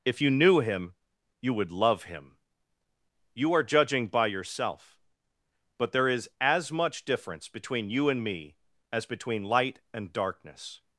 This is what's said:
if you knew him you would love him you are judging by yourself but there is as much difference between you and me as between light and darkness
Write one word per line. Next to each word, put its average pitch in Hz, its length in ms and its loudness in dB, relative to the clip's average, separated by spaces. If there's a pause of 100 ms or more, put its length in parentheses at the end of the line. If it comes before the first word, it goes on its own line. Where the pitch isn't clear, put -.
if 127 200 0
you 143 80 4
knew 156 300 6
him 95 340 -4 (480)
you 127 100 -2
would 101 200 -2
love 107 320 2
him 71 340 -16 (960)
you 147 180 0
are 160 120 4
judging 139 440 4
by 113 200 2
yourself 98 680 -6 (800)
but 117 160 -2
there 131 160 2
is 123 220 -2 (100)
as 147 320 2
much 165 320 -2
difference 110 460 -4
between 113 400 -6
you 139 180 0
and 127 160 0
me 82 320 -8 (380)
as 110 120 -2
between 110 380 -6
light 123 380 0 (100)
and 101 200 -8
darkness - 680 -8 (180)